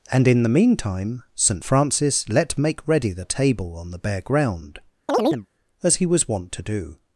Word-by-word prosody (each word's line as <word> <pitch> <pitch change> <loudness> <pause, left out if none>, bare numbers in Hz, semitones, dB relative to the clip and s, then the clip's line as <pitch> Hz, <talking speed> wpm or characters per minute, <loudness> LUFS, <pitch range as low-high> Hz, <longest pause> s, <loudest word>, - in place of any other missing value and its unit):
And 130 0 +3
in 120 -1 +5
the 115 - +2
meantime 115 - +1
Saint 100 -8 +3
Francis 140 +1 +2
let 155 +1 +1
make 150 +2 -2
ready 155 -9 +1
the 90 0 -11
table 110 -12 -1
on 85 +1 -13
the 90 - -12
bare 100 0 -5
ground, 105 - -2 1.0
as 175 -2 +5
he 185 - 0
was 175 -3 +2
wont 95 -5 -5
to - - -8
do. 105 -6 -8
120 Hz, 175 wpm, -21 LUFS, 95-145 Hz, 1.0 s, in